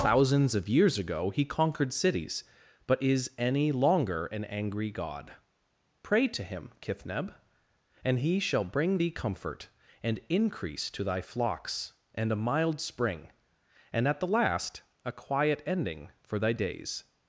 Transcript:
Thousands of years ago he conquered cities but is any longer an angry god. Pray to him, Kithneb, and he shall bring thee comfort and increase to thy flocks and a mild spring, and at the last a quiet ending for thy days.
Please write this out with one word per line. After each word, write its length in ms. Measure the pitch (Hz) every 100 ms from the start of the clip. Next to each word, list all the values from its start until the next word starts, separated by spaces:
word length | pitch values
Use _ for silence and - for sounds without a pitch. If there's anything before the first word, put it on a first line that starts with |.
Thousands 540 | 113 123 135 143 139
of 120 | 110 92
years 300 | 127 196 110
ago 320 | 87 82 92
he 160 | -
conquered 480 | 139 - 160 147 131
cities 500 | - 185 92 80 - - _ - _ -
but 120 | 131
is 320 | 135 135 127 -
any 340 | 123 139 151
longer 540 | 131 139 180 107 82
an 180 | 82 107
angry 440 | 107 104 104 101 107
god. 460 | 101 80 71 73 - _ _ _ _ _ _
Pray 260 | - 214 262
to 140 | -
him, 280 | 92 92 - -
Kithneb, 540 | - 98 - 101 190 - _ _ _ _ _ _
and 140 | 131 127
he 220 | 147 190
shall 240 | - 123
bring 340 | 95 135 170
thee 160 | 190 170
comfort 560 | - 113 90 82 - - _ _ -
and 200 | 113 110 -
increase 600 | 185 220 - 85 71 -
to 120 | -
thy 160 | 98 92
flocks 760 | - 120 117 82 - - - _ _
and 160 | - 110
a 60 | 107
mild 420 | 113 147 165 151
spring, 540 | - - 117 82 78 _ _ _ _ _ _
and 160 | 117 127
at 140 | 147
the 60 | 180
last 560 | 220 190 85 - - _ _
a 80 | 123
quiet 500 | - - 139 151 147
ending 460 | 160 185 101 78 73 _
for 160 | _ 107
thy 140 | 110
days. 500 | 110 95 80 85 - - _